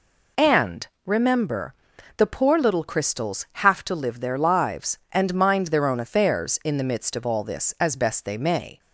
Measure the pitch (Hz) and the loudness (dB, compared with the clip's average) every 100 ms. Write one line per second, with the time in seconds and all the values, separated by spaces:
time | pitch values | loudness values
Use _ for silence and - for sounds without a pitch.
0 | _ _ _ - 302 208 104 85 - _ | _ _ _ 2 4 4 2 -6 -14 _
1 | - 214 240 254 185 104 113 _ _ - | -4 0 2 2 0 -4 -6 _ _ -20
2 | - - 214 - 262 330 247 180 156 165 | -20 0 0 4 2 4 4 0 -2 -4
3 | 147 - 110 95 - - 196 185 - 175 | -4 -4 -6 -6 -10 2 4 4 -4 -4
4 | 131 120 127 131 160 180 127 85 - - | -4 -4 -4 0 2 2 0 -4 -8 -10
5 | _ 185 190 185 190 196 175 151 143 123 | _ -2 0 2 2 2 2 2 2 -2
6 | 117 208 196 98 82 - 156 147 131 120 | 0 2 2 0 -2 -4 -2 -2 -2 -2
7 | - 123 120 110 104 80 - - 165 135 | -4 -6 -2 -2 -4 -6 -6 -2 -4 0
8 | 117 - - 107 151 160 - - _ | -2 -2 -6 -4 -2 -2 -4 -18 _